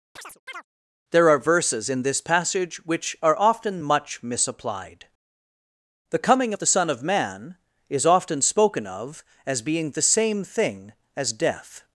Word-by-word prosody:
There 170 -1 +6
are 150 - +6
verses 160 -7 +1
in 130 -2 -3
this 135 0 0
passage 170 +1 -1
which 165 0 -4
are 155 -1 +3
often 215 -4 +1
much 145 -1 -2
misapplied." 120 0 -4 1.1
The 165 - -1
coming 250 -2 +2
of 200 - -6
the 165 - -7
Son 180 0 +4
of 140 -5 -4
man" 170 - -3 0.3
is 140 +1 -1
often 175 -3 +3
spoken 210 - +2
of 110 +11 -12 0.2
as 135 -2 -2
being 155 +5 -4
the 155 +3 -7
same 220 -1 +3
thing 105 - -4 0.2
as 135 -6 -2
death. 110 - -5
160 Hz, 145 wpm, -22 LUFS, 135-185 Hz, 1.1 s, There